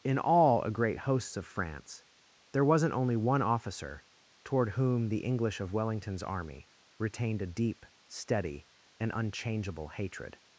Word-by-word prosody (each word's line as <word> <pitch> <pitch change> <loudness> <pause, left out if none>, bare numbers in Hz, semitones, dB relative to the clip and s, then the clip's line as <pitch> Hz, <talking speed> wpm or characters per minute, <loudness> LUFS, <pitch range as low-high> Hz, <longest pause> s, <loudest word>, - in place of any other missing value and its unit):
In 135 +1 +2
all 160 -7 +7
a 110 - -2
great 115 0 0
hosts 130 -4 -1
of - - -6
France 75 -4 -7 0.5
there 140 0 +4
wasn't 160 +1 +5
only 125 -1 +2
one 125 +5 +3
officer 100 - -2 0.4
toward 125 -5 +1
whom 125 -1 +2
the 110 0 -2
English 115 -4 -1
of 95 -2 -6
Wellington's 110 -3 -3
Army 80 -7 -7 0.3
retained 110 0 -2
a - - -2
deep, 105 +5 -3 0.2
steady, 70 -1 -3 0.3
and 110 0 -1
unchangeable 105 -7 -4
hatred. 95 +3 -9
110 Hz, 145 wpm, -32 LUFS, 100-125 Hz, 0.5 s, all